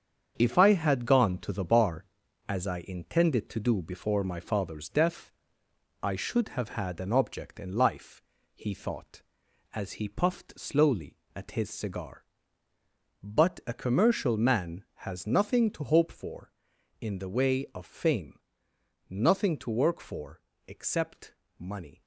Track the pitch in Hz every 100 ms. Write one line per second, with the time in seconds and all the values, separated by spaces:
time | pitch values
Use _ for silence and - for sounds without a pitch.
0 | _ _ _ - 120 - 202 190 156 135
1 | 120 135 104 90 - 92 87 117 101 80
2 | _ _ _ _ - 98 92 90 87 90
3 | - 165 170 127 - 113 113 104 87 92
4 | - 104 95 87 - 107 82 78 - -
5 | 165 - - _ _ _ _ _ _ _
6 | 98 95 - 233 220 - 117 - 92 85
7 | 92 123 127 - - - 92 101 131 -
8 | - - _ _ _ _ - 98 - 76
9 | - - _ _ _ _ _ 110 98 -
10 | 107 - 180 - - - - 139 151 104
11 | 71 _ _ 98 92 123 104 - 101 90
12 | 73 - _ _ _ _ _ _ _ _
13 | _ _ 101 113 180 185 - - 127 131
14 | 226 226 131 110 120 113 87 85 _ _
15 | - 92 107 147 208 247 226 - 120 160
16 | 165 - - 80 - _ _ _ _ _
17 | 113 95 92 107 135 131 139 - - -
18 | 165 120 71 - _ _ _ _ _ _
19 | _ 95 127 190 202 147 - 110 151 160
20 | - 85 71 82 _ _ - 101 - 165
21 | 165 _ - _ _ _ 87 101 76 -